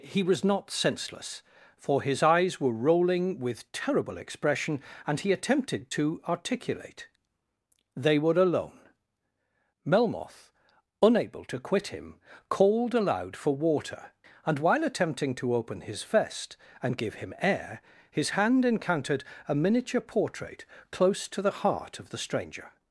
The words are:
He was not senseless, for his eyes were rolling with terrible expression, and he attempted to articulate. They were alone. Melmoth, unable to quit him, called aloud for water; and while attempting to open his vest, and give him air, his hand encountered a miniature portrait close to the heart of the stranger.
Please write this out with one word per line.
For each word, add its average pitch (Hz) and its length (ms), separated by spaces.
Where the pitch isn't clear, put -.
He 196 200
was 170 200
not 196 280
senseless, - 720
for 139 240
his 135 220
eyes 170 360
were 117 240
rolling 175 560
with 123 320
terrible 131 460
expression, - 640
and 147 140
he 196 120
attempted 180 600
to 151 360
articulate. - 840
They 151 220
were 165 220
alone. 139 380
Melmoth, 160 680
unable 196 420
to 131 140
quit 196 280
him, 80 320
called 220 440
aloud 107 420
for 143 200
water; 147 560
and 147 140
while 202 240
attempting 156 540
to 120 180
open 110 260
his 107 220
vest, - 540
and 123 120
give 107 200
him 95 260
air, 113 400
his 151 200
hand 247 360
encountered 160 580
a 151 60
miniature 226 460
portrait - 680
close 190 380
to - 120
the 196 240
heart 131 340
of 104 120
the 117 100
stranger. - 520